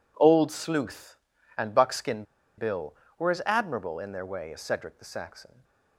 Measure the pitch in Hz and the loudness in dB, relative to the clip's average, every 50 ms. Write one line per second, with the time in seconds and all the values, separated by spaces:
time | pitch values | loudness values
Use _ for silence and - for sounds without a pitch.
0 | _ _ _ - - 156 165 160 156 147 - - - - 160 147 123 98 - - | _ _ _ 6 8 8 8 8 4 2 -2 -10 -6 -2 -2 -2 -2 -4 -8 -16
1 | - - - _ _ _ _ _ _ _ - - 113 107 104 127 127 - - - | -20 -20 -20 _ _ _ _ _ _ _ -8 -8 -6 2 4 4 4 4 2 -8
2 | - 139 117 107 104 _ _ _ _ _ _ - 113 110 101 90 78 76 _ _ | -6 -6 -6 -6 -8 _ _ _ _ _ _ -6 -4 -4 -2 -4 -6 -8 _ _
3 | _ _ _ _ 165 175 175 175 - - 214 233 214 180 135 107 92 90 78 82 | _ _ _ _ 0 0 0 0 0 0 0 0 0 -2 -6 -6 -4 -6 -6 -6
4 | 98 101 98 92 92 95 98 92 78 80 76 - - - 120 95 - 85 _ _ | -8 -8 -8 -8 -8 -8 -8 -8 -8 -10 -12 -14 -4 -4 -4 -4 -4 -14 _ _
5 | - - - 104 87 90 - - - - _ 123 _ _ _ _ _ _ _ | -20 -14 -12 -12 -12 -12 -16 -20 -20 -20 _ _ _ _ _ _ _ _ _